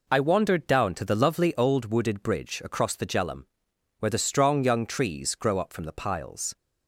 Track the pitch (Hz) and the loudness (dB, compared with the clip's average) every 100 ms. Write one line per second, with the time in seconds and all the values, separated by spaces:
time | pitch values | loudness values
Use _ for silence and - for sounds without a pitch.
0 | _ 135 139 196 208 180 - 131 104 82 | _ 0 4 2 4 0 2 2 2 -2
1 | 101 107 143 165 175 - 127 139 107 113 | -2 2 2 2 0 2 2 2 0 0
2 | 113 101 - 87 64 - - - 117 - | 0 -2 -2 -2 -4 -10 -8 -2 -2 -2
3 | 98 104 87 67 - _ _ _ _ _ | -2 -2 -2 -6 -14 _ _ _ _ _
4 | 107 110 - - 139 143 127 117 113 - | -2 0 0 2 4 4 2 0 -2 -2
5 | 120 71 67 - 117 95 82 - 78 - | -2 -2 -6 -2 -2 -2 -4 -8 -10 -6
6 | 104 87 64 - - - _ _ | -4 -4 -6 -8 -10 -10 _ _